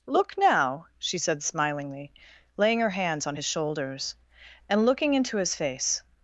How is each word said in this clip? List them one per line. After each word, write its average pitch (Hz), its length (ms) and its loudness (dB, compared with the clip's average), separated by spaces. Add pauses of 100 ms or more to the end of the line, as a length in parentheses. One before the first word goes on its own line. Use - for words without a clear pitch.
'Look 330 280 2
now,' 165 520 4 (100)
she - 200 -6
said 156 260 -2
smilingly, 143 680 -4 (420)
laying 226 240 4
her 226 100 2
hands 175 360 -2
on 147 100 -4
his 147 140 -6
shoulders, 151 720 -4 (520)
and 214 160 4
looking 277 300 2
into 254 220 0
his 180 180 -2
face.... - 480 -4 (200)